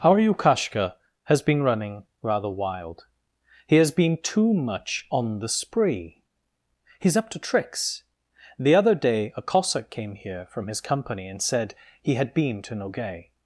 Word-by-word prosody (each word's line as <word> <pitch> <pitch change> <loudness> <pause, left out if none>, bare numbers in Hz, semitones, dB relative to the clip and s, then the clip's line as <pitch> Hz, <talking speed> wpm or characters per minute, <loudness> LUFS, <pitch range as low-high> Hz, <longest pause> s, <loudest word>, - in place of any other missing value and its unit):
Our 180 +5 +8
Lukashka 215 -3 +3 0.3
has 150 -2 +3
been 150 -1 +3
running 105 -6 -1 0.2
rather 105 -2 -1
wild. 95 -4 -7 0.6
He - - +6
has 160 -1 +7
been 165 0 +3
too 220 +1 +3
much 155 - -2
on 110 -4 -1
the 115 - -6
spree! 115 - -1 0.8
He's 185 - +3
up 225 0 +1
to - - -9
tricks! - - -1 0.6
The 140 +4 +5
other 210 +3 +7
day 110 - 0
a - - -8
Cossack 185 0 +1
came 105 -3 -9
here 95 -3 -11
from 115 -4 -8
his 110 0 -5
company 120 -9 -4
and 95 +1 -12
said 110 0 -1 0.3
he 140 - 0
had 135 -3 -2
been 130 -11 -1
to 115 - -11
Nogay.' 95 -4 -8
120 Hz, 160 wpm, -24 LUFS, 100-160 Hz, 0.8 s, Our